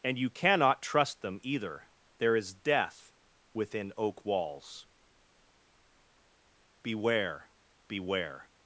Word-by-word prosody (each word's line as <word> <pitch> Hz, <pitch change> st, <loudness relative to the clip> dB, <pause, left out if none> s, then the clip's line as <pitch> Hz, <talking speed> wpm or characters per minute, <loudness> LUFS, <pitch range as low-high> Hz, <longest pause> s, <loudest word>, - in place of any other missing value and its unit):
'And 130 Hz, 0 st, 0 dB
you 130 Hz, 0 st, 0 dB
cannot 165 Hz, -7 st, +5 dB
trust 145 Hz, -1 st, +2 dB
them 95 Hz, +1 st, -6 dB
either! 140 Hz, +2 st, -4 dB, 0.3 s
There 115 Hz, 0 st, +4 dB
is 100 Hz, -4 st, -1 dB
death 95 Hz, 0 st, 0 dB, 0.4 s
within 105 Hz, -2 st, -4 dB
oak 105 Hz, -3 st, -3 dB
walls. 70 Hz, -1 st, -4 dB, 2.0 s
Beware! 110 Hz, -8 st, 0 dB, 0.4 s
beware!' 95 Hz, -6 st, -4 dB
110 Hz, 95 wpm, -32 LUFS, 95-130 Hz, 2.0 s, cannot